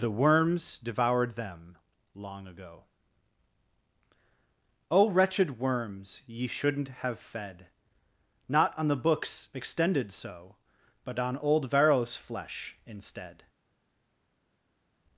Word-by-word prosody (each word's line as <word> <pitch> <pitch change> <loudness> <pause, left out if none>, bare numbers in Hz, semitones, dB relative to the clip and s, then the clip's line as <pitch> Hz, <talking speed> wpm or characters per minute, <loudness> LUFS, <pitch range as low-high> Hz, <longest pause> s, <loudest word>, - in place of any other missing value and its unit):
The 120 - 0
worms 160 +8 +3
devoured 120 +1 +1
them 90 -6 -10 0.4
long 100 -1 -12
ago 90 -2 -17 2.0
O 195 +7 +6
wretched 185 - +3
worms! 115 -7 -3
ye 120 +1 -5
shouldn't 145 +2 -1 0.2
have 125 -3 -3
fed 100 -5 -11 0.8
Not 150 +4 +4
on 155 - +1
the 145 - +3
books 155 +4 -1
"extended" 135 - 0
so, 90 +1 -10 0.5
But 125 -1 -6
on 125 +1 -1
old 150 -2 +2
Varro's 140 -4 +4
flesh - - -9
instead! 105 -3 -10
125 Hz, 100 wpm, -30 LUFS, 100-150 Hz, 2.0 s, O